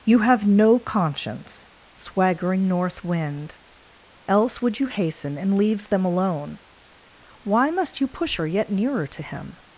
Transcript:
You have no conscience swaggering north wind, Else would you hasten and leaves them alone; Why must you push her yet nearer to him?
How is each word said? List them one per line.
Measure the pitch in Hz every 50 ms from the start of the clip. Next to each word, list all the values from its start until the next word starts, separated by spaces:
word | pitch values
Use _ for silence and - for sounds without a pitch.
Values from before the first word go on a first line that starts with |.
| _
You | 220 226 240
have | 208 240 254 220 208
no | 208 202 202 214 220 233 247
conscience | 240 - - 208 175 151 139 - - 113 107 - - - - - - - - - - - -
swaggering | - - - - 190 185 185 180 165 185 180 185 190 190
north | 185 180 175 180 180 - - -
wind, | 175 175 165 160 147 143 143 147 151 - - - - - - - - - - - - - - -
Else | - 190 208 220 254 - -
would | 240 240 214 -
you | 269
hasten | 254 - - 185 160 - - - 143 143
and | 143 190 196 196
leaves | 196 208 214 220 202 -
them | - 208 190 190
alone; | 180 175 180 185 190 170 143 147 156 151 - - - - - _ - - - - - - - - - - - -
Why | 202 202 226 262 302
must | 330 370 349 - - -
you | 277
push | 262 - - 339 - -
her | - 160
yet | 156 170 202 208 -
nearer | 208 190 214 269 285 214 147
to | 135 - - 147
him? | - - - - 135 180 - - - -